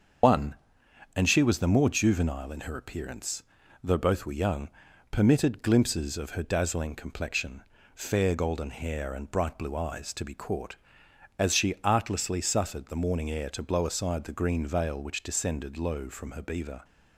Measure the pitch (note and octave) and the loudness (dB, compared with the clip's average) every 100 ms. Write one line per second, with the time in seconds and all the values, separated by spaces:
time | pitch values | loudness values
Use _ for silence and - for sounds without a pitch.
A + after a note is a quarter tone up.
0 | _ _ B2 E2+ C#2+ - _ _ _ - | _ _ 6 6 0 -8 _ _ _ -20
1 | - - F2+ D#3 C3 G#2 F2+ A2 C#3+ - | -6 0 4 6 4 4 4 6 4 4
2 | G#2+ F2+ E2 C2+ C2+ D2 D#2+ D2 - E2+ | 2 4 0 -2 -8 -10 -8 -10 -8 -8
3 | C#2 A#2+ - - _ _ _ - F2+ E2+ | -8 -8 -8 -10 _ _ _ -10 0 2
4 | F2 F#2+ D2+ C#2+ G2 D2 C#2+ - - - | 4 2 -2 -2 0 0 -6 -14 -20 -20
5 | _ - G#2 D3 D3 G#2+ G#2+ A#2 A#2 F2 | _ 4 6 6 4 0 4 6 6 0
6 | C#2+ E2 C#2+ - D#2+ F2 F2 F2 D2+ C#2+ | -4 -6 -6 -6 -2 0 0 -2 -4 -6
7 | D2 - D#2+ - C#2+ C2 - _ - - | -12 -8 -4 -4 -6 -14 -20 _ -20 -14
8 | - G#2 F#2+ E2+ E2 D#2+ C#2+ - E2 D#2 | -2 2 4 2 0 0 -6 -6 -4 -4
9 | C#2 C2+ C#2+ F#2 E2 - D2 D2 D#2+ - | -4 -6 -2 0 0 -2 -6 -2 -4 -6
10 | - - C#2 C#2 - D#2+ - - _ - | -10 -8 -8 -10 -6 -4 -6 -16 _ -20
11 | - _ - - F#2+ - G2 - G2+ A2+ | -20 _ -18 0 2 4 2 2 2 2
12 | - G2 - F#2 - A2 F2+ D#2 C#2 E2 | 2 -4 -2 -2 0 0 -2 -6 -8 -2
13 | F2 F2 D#2 D#2 C#2 - D2+ F2 E2 - | 0 0 -2 -4 -6 -8 -2 0 0 -2
14 | F#2 E2+ D2+ D#2 F2 E2+ D2 F2 E2 C#2+ | -2 -2 -4 -2 0 2 0 0 0 -4
15 | D2 - - - F#2+ D#2 C#2 C#2+ E2+ D2+ | -6 -8 -4 -2 -2 -2 -6 -4 -2 -2
16 | C2 - C#2+ D2 C#2 E2+ D2 C2 - _ | -8 -10 -10 -10 -6 -6 -6 -10 -16 _
17 | _ | _